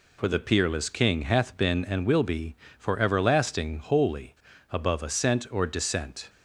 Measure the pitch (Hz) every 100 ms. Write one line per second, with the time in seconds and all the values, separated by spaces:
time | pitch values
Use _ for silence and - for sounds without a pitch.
0 | _ - 101 85 - 104 90 80 - -
1 | 117 82 73 123 120 - 95 87 92 98
2 | 92 160 104 80 82 - - - - 98
3 | 107 98 98 151 131 - 78 78 - 147
4 | 127 73 64 _ - - _ 90 85 80
5 | 78 - 127 120 - 107 87 85 - 90
6 | 71 - - _